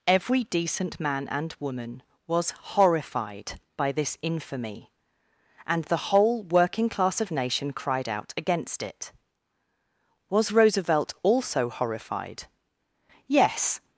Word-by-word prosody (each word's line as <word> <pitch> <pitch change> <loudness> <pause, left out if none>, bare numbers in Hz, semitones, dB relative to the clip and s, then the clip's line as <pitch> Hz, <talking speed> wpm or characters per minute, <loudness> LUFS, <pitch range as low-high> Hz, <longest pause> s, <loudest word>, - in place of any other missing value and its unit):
Every 190 +8 +4
decent 175 -2 -2
man 140 -3 -2
and 155 +3 -4
woman 125 -3 -7 0.2
was 170 +1 +1
"horrified" 145 - 0 0.2
by 140 -2 +1
this 150 0 -2
infamy 140 -9 -6 0.7
and 165 -1 -1
the 170 +4 -2
whole 215 +3 +5
working 180 +6 +3
class 190 0 +1
of 210 -5 -3
nation 135 0 -1
cried 130 -2 -3
out 105 -1 -5
against - - -2
it. - - -9 1.2
Was 210 +1 +2
Roosevelt 195 -8 +4
also 205 - +2
"horrified"? 115 -1 -6 0.8
Yes! - - +3
165 Hz, 110 wpm, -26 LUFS, 135-190 Hz, 1.2 s, whole